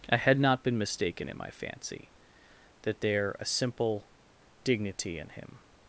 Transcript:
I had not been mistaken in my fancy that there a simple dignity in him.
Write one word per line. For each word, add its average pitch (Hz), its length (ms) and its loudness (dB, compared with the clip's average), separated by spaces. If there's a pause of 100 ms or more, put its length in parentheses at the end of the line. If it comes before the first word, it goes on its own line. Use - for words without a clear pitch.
I 120 80 4
had 135 220 6
not 135 240 4
been 120 140 2
mistaken 95 500 -2
in - 100 -10
my 50 120 -10
fancy - 600 -10 (760)
that - 180 -2
there 104 380 2
a 107 60 -8
simple 117 600 -2 (580)
dignity 104 540 0
in - 120 -12
him. - 300 -16 (280)